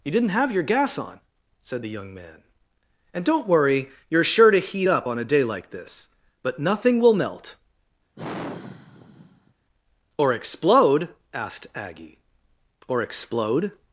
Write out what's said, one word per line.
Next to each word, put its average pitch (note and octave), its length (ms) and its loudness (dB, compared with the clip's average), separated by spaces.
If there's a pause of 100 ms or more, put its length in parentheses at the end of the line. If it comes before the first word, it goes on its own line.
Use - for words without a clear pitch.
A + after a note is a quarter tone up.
"You C#3+ 80 -8
didn't A3+ 180 0
have B3 220 -2
your F#3 120 -2
gas B3 340 0
on," F#2+ 220 -12 (420)
said B2 220 -8
the A2+ 80 -10
young G2 240 -12
man. F2 300 -18 (680)
"And F3 120 -8
don't D4+ 220 0
worry; C#3 420 2 (200)
you're E3 140 2
sure A3 280 8
to G3 80 4
heat F#3+ 300 -2
up D3 220 2
on A#2+ 120 -4
a A#2 60 -6
day C#3 180 4
like G#2 280 -6
this, - 380 -14 (340)
but B2+ 160 -6
nothing G#3+ 400 2
will A#3 140 6
melt" A2+ 420 -4 (2500)
'Or C#3 160 2
explode?" E3 760 2 (240)
asked A2 420 -10
Aggie. E2 440 -12 (680)
'Or A#2+ 160 -2
explode." A#2 720 -2 (200)